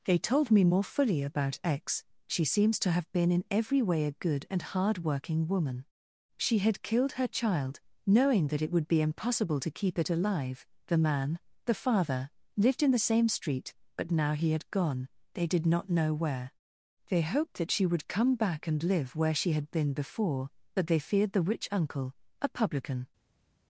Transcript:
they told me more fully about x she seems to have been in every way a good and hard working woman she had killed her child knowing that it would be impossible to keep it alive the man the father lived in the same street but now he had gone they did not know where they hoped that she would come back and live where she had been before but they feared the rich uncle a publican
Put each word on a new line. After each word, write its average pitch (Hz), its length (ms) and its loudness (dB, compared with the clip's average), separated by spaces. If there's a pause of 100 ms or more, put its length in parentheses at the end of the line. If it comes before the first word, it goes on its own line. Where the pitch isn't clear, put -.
they 180 120 4
told 269 320 0
me 202 140 8
more 180 200 4
fully 214 380 0
about 139 420 -2
x - 400 -4 (220)
she - 180 -2
seems 208 360 2
to 180 120 0
have 165 200 -2
been 175 200 2
in 175 200 0
every 233 320 0
way 165 220 0
a 147 80 -2
good 147 360 -2
and 185 120 -2
hard 190 420 -2
working 156 440 -2
woman 143 380 -2 (520)
she - 200 0
had 202 240 0
killed 254 320 -2
her 254 140 -2
child 151 520 -2 (280)
knowing 220 400 4
that 151 160 -2
it 156 80 -4
would 165 160 0
be 160 140 2
impossible 160 580 -2
to - 180 -6
keep 190 220 -2
it 156 100 -2
alive 165 560 -2 (220)
the 170 100 2
man 151 420 2 (260)
the 226 100 0
father 151 560 0 (260)
lived 233 240 2
in 285 100 4
the 247 140 0
same 226 240 2
street - 460 -4 (200)
but 170 160 -4
now 156 220 2
he 156 180 0
had 156 200 -4
gone 135 360 -2 (280)
they 175 100 -2
did 165 220 0
not 170 220 2
know 160 260 2
where 139 360 -4 (560)
they 175 140 0
hoped 214 360 -2
that - 140 -4
she - 140 0
would 170 220 -2
come 247 260 2
back 190 340 -2
and 156 160 0
live 170 320 -2
where 156 200 0
she - 160 -2
had 151 180 -2
been 147 240 0
before 143 560 -4 (240)
but 175 140 -2
they 165 120 2
feared 196 340 0
the 185 100 2
rich - 280 -4
uncle 143 440 -2 (260)
a 277 80 -2
publican 135 580 -4 (720)